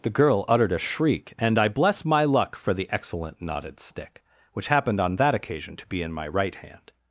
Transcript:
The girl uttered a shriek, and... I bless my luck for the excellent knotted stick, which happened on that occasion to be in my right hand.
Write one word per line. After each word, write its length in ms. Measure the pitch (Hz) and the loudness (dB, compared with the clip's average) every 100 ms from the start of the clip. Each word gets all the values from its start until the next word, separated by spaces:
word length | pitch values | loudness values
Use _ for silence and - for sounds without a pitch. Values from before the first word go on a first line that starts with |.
The 60 | 117 | -2
girl 360 | 107 147 104 - | 2 4 4 2
uttered 240 | 117 107 | 4 4
a 80 | 87 | 0
shriek, 540 | - - 156 95 - - | -4 0 0 0 -4 -4
and... 220 | 113 113 | 0 2
I 80 | 107 | 2
bless 360 | 104 185 - | 2 2 2
my 200 | 156 151 | 0 2
luck 320 | 151 135 101 | 4 2 0
for 180 | - - | -4 -2
the 160 | 92 92 | -2 -2
excellent 520 | 101 - 85 80 - | -6 -6 -8 -8 -8
knotted 380 | 82 76 73 69 | -6 -6 -8 -12
stick, 440 | - - - - _ _ _ | -12 -12 -14 -18 _ _ _
which 140 | - - | -8 0
happened 320 | 143 131 101 | 2 2 0
on 180 | 90 90 | 0 2
that 180 | 143 | 2
occasion 400 | 117 - 82 - - | 0 -4 -10 -10 -16
to 100 | - | -8
be 140 | 90 | -6
in 100 | 82 | -4
my 160 | 80 76 | -6 -4
right 280 | 92 98 | -2 -2
hand. 360 | - - - - _ _ | -6 -20 -20 -20 _ _